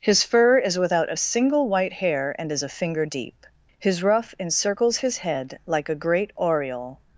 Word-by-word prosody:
His 210 -3 +6
fur 240 +2 +6
is 195 -8 +1
without 175 -3 +1
a - - -4
single 265 - +2
white 190 -1 0
hair 145 -7 -2
and 160 -2 -6
is 145 -1 -1
a 140 - -7
finger 160 0 -3
deep; 140 -6 -8 0.3
his 190 -3 -1
ruff 215 +4 +1
encircles 205 +6 +1
his 255 -2 -1
head 135 -6 -6
like 155 -2 -2
a 160 - -1
great 170 +7 -1
aureole. 135 -5 -3
175 Hz, 185 wpm, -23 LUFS, 150-205 Hz, 0.3 s, His